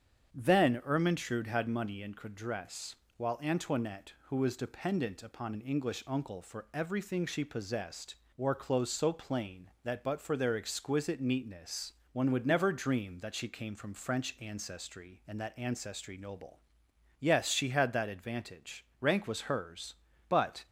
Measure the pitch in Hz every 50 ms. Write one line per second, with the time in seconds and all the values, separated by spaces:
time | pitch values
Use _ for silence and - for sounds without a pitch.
0 | _ _ _ _ _ _ - 131 117 151 185 196 175 131 120 117 - 143 143 160
1 | 170 175 175 156 - - 123 117 113 107 117 117 117 113 117 117 113 104 101 98
2 | 101 104 101 - - 110 101 98 107 120 113 98 85 - - - - - - _
3 | _ _ _ - 117 117 117 - 147 151 165 175 - - 147 123 117 110 98 98
4 | - - - _ _ - 139 131 131 123 - - 127 - - - - 180 202 180
5 | 131 107 92 - - 110 - - 123 113 107 107 117 131 139 147 127 120 101 -
6 | - - 131 143 143 - 104 90 85 - - 107 - _ - 147 165 165 196 208
7 | 190 - 190 180 175 147 - 151 143 147 - 120 101 95 120 110 92 82 - -
8 | - - - _ _ _ _ - 127 135 131 - - - 135 127 123 120 - -
9 | 151 160 165 - - - 135 123 107 95 92 92 90 - _ _ _ 120 123 -
10 | - 131 147 147 - - 156 127 131 120 113 107 98 - - - - - 139 151
11 | 147 - 165 131 135 123 127 131 127 113 95 87 85 - - - - - - _
12 | _ _ _ 123 127 135 127 127 113 135 160 175 180 196 170 127 - 135 135 120
13 | 101 95 90 90 95 107 - - 120 107 - - 113 110 104 - - 104 98 -
14 | - - 127 127 127 - - - 110 107 104 101 - - 92 90 - - - 95
15 | 87 90 92 - _ - 107 107 110 110 - - 120 123 120 - - 104 98 -
16 | - - 95 92 101 101 101 90 - - - _ _ _ _ _ _ _ _ _
17 | _ _ _ _ 131 156 165 127 - - - - 143 127 123 147 135 123 120 120
18 | 110 104 98 87 - 117 117 120 110 - 92 80 _ - - - _ _ _ _
19 | 123 139 180 202 202 - 110 - - - 143 113 87 85 85 - - - - _
20 | _ _ _ _ _ _ 180 165 110 - - - - _